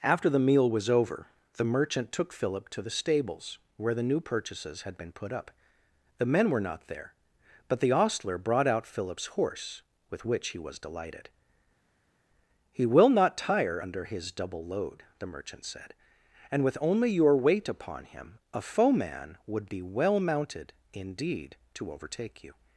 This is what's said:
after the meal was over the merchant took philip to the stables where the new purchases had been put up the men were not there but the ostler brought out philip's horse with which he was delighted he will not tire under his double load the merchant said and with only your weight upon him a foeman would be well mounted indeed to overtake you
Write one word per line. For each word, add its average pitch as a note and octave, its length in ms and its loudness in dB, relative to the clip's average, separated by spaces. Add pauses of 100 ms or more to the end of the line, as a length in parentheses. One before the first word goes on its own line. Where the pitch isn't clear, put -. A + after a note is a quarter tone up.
after D#3+ 280 4
the C#3 80 4
meal C3 320 6
was G#2+ 180 0
over A#2+ 380 2 (300)
the A#2+ 60 0
merchant B2 480 0
took - 220 -4
philip F#2+ 360 -4
to - 120 -8
the G2+ 80 -8
stables A#2+ 680 -2 (180)
where A2+ 160 -2
the A#2 80 -2
new C3 180 0
purchases - 600 -6
had F#2 160 -10
been E2+ 140 -12
put G2+ 200 -10
up B2 200 -8 (680)
the B2 80 0
men F3+ 240 2
were B2 120 2
not E2+ 260 -6
there D2 260 -12 (540)
but B2 140 0
the B2+ 100 4
ostler C3 480 0
brought A#2 260 2
out A2+ 220 0
philip's F#2 400 -6
horse - 560 -4 (260)
with - 160 -12
which A2+ 240 -2
he F2+ 100 -10
was D2+ 200 -12
delighted E2 500 -12 (1400)
he B2+ 100 0
will C#3+ 240 8
not G3+ 300 4
tire F#2 440 0
under F2+ 260 -6
his F2+ 260 -8
double F2 340 -6
load F2+ 380 -6 (160)
the F#2 80 -8
merchant C#2+ 360 -14
said - 300 -14 (560)
and C#3+ 140 2
with C3 180 2
only G#3+ 300 2
your D3+ 260 6
weight E3 300 4
upon D2 380 -8
him D#2 340 -16 (120)
a A2 100 -4
foeman F2 840 2
would G#2+ 240 -4
be F#2 140 -6
well D3+ 360 0
mounted D3+ 540 -4 (180)
indeed F#2+ 640 -8 (200)
to F2 160 -8
overtake - 520 -12
you C#2 120 -18 (220)